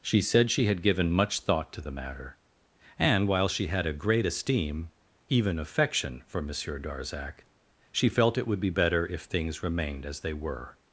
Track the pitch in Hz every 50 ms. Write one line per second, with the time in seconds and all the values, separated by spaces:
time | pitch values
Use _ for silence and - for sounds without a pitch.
0 | - - - 104 92 - - 120 120 120 - - 123 104 101 90 87 101 92 92
1 | 87 85 85 92 101 101 - - - - 90 80 78 - - - 76 73 67 67
2 | 65 67 67 67 69 67 - _ _ _ _ _ _ _ _ _ _ - - -
3 | 160 160 110 98 101 98 95 92 95 95 - - 101 78 92 92 87 80 76 71
4 | 76 104 113 117 107 87 - - - - 135 110 80 73 73 80 85 82 _ _
5 | _ _ _ _ _ _ 135 123 107 101 85 80 76 - - - 156 147 - -
6 | - 67 62 62 - _ - 87 76 73 73 - - 80 73 71 73 76 71 67
7 | 67 - - 71 69 71 - - _ _ _ _ _ _ _ _ _ _ - -
8 | - 113 - - 117 117 113 127 117 113 104 95 95 95 82 92 87 85 85 85
9 | 85 82 87 82 - - - 87 80 80 80 - - 87 82 82 80 73 69 69
10 | 69 73 71 - - 82 78 76 76 78 67 62 64 - - _ _ _